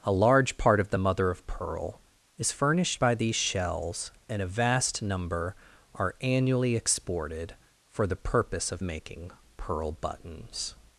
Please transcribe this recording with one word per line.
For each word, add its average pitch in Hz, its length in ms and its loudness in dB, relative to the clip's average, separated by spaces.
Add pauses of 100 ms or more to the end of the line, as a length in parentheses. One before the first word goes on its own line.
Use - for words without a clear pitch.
A 104 80 0
large 120 460 6
part 107 220 6
of 98 100 0
the - 80 0
mother 95 340 2
of - 160 -6
pearl - 540 -6 (380)
is - 140 -2
furnished 165 500 2
by 120 140 4
these 113 220 0
shells 85 760 -2 (180)
and 104 120 -4
a 95 40 -2
vast 120 560 0
number 90 540 -2 (400)
are 95 260 -2
annually 127 540 2
exported 82 800 -4 (340)
for - 160 0
the 90 100 0
purpose - 560 -2
of 92 120 -6
making 85 500 -8 (260)
pearl 78 360 -4
buttons. - 840 -10 (240)